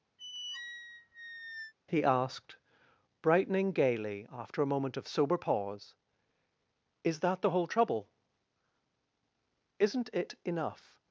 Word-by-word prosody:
He 155 Hz, -4 st, +2 dB
asked, 130 Hz, 0 st, +1 dB, 0.7 s
brightening 190 Hz, +4 st, +4 dB
gaily 110 Hz, -, +1 dB
after 125 Hz, +4 st, -5 dB
a 145 Hz, -, +3 dB
moment 135 Hz, -2 st, -1 dB
of -, -, -6 dB
sober 155 Hz, +3 st, +3 dB
pause, 100 Hz, -8 st, -2 dB, 1.1 s
"Is 165 Hz, -2 st, +1 dB
that 185 Hz, 0 st, +1 dB
the 205 Hz, -, +4 dB
whole 175 Hz, -1 st, +1 dB
trouble?" 115 Hz, -, +2 dB, 1.7 s
"Isn't 220 Hz, +3 st, +2 dB
it 175 Hz, -, -3 dB
enough?" 170 Hz, -3 st, -5 dB
160 Hz, 95 wpm, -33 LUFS, 125-180 Hz, 1.7 s, brightening